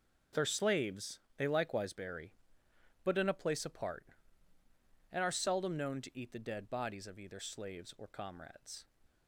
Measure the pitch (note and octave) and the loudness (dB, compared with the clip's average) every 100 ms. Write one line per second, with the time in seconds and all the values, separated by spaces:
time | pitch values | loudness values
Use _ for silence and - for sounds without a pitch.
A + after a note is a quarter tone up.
0 | _ _ _ - D3 - G3+ F#3+ A2 G2 | _ _ _ 0 2 4 4 4 2 -2
1 | - - _ - C#3+ D3+ E3 A#2 G2+ - | -8 -10 _ -2 2 4 4 2 0 -2
2 | F#2 E2+ E2+ - - - _ - - _ | -4 -6 -8 -16 -20 -20 _ -20 -20 _
3 | F#3 F#3+ F#3+ - E3 D3+ D#3+ - G2 E2 | 2 4 4 4 2 2 -2 -4 -4 -4
4 | - - - - - - _ - _ - | -12 -20 -20 -20 -20 -20 _ -20 _ -20
5 | - F3 F3+ - G3 F#3 F#3 D#3+ C#3+ C3+ | -6 0 0 2 2 4 2 0 0 -2
6 | B2 C3 B2 B2 A2+ G#2+ G2+ B2 A#2 G2+ | -6 -8 -8 -6 -4 -4 -2 -2 -2 -4
7 | G2 F#2+ G2 F#2+ - - G2+ F#2 F2 - | -10 -10 -10 -8 -8 -6 -6 -6 -10 -14
8 | G#2+ - G2 F2 - - - - - _ | -12 -6 -6 -8 -12 -14 -12 -12 -14 _
9 | - _ | -20 _